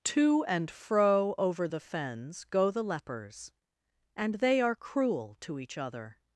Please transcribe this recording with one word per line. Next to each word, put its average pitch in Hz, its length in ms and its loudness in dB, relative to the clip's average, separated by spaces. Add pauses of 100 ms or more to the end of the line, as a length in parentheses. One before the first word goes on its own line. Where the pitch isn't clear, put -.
To 302 400 4
and 170 260 -2
fro 202 680 2
over 180 300 0
the 156 140 -4
fens 135 640 -8
go 190 260 2
the 220 140 -4
lepers, 127 640 -8 (680)
and 214 200 -2
they 254 260 4
are 233 140 2
cruel 165 640 -2
to 147 180 -8
each 131 200 -10
other. 117 400 -8 (160)